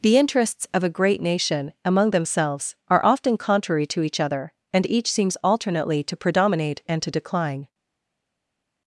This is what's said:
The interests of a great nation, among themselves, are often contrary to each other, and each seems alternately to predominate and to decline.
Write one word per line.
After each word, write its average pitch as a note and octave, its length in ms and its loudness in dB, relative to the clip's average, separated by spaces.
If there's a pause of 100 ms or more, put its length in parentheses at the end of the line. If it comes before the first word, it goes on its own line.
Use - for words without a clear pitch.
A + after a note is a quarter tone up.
The A3 140 6
interests C4+ 560 0
of F#3 100 0
a F3+ 60 0
great F#3+ 320 0
nation, E3 520 -2 (120)
among F#3+ 240 4
themselves, D#3+ 680 -2 (140)
are - 160 2
often A#3+ 320 2
contrary F#3 500 0
to - 160 -4
each D#3 180 -2
other, C#3+ 320 -4 (200)
and F#3+ 140 2
each - 240 0
seems F#3+ 320 0
alternately E3 640 0
to - 100 -8
predominate E3+ 720 0
and D#3+ 160 -4
to D#3 80 -6
decline. D3 580 -4 (1300)